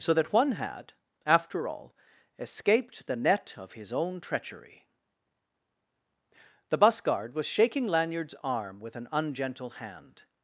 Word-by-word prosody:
So 165 - +3
that 160 +2 +1
one 255 +5 +5
had, - - -8 0.3
after - - +3
all, - - -10 0.5
escaped 230 +4 +1
the 130 - -3
net 185 +12 +2
of 95 - -14
his 105 -4 -11
own 180 +2 -2
treachery! - - -8 1.8
The - - +1
'bus - - +7
guard 120 +6 -2
was 155 - -1
shaking 240 +4 +3
Lanyard's 165 -3 -1
arm 110 -8 -4
with 115 +2 -12
an 120 0 -10
ungentle 135 -4 -3
hand. 110 -7 -14
150 Hz, 140 wpm, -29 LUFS, 120-180 Hz, 1.8 s, bus